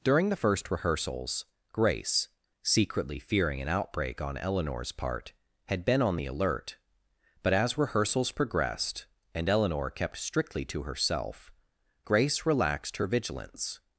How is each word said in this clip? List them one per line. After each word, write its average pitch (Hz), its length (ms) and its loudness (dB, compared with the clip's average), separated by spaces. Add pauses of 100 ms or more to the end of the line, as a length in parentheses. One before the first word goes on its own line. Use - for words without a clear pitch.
During 156 260 4
the 202 60 0
first 104 380 0
rehearsals 76 720 -2 (280)
Grace, - 560 0 (340)
secretly 73 560 2
fearing 78 420 0
an 67 60 -4
outbreak 76 540 -2
on 69 160 -4
Eleanor's 78 560 -2
part, - 400 -6 (340)
had 90 200 -4
been 131 160 4
on 95 140 2
the 73 120 -2
alert, 73 500 -2 (680)
but 95 100 4
as 110 240 2
rehearsals 127 560 0
progressed - 760 -2 (260)
and 82 160 -2
Eleanor 85 420 2
kept - 260 -6
strictly - 480 -2
to 71 180 -6
herself, - 720 -4 (500)
Grace 123 420 4
relaxed 95 520 0
her 104 100 0
vigilance. - 720 -4 (200)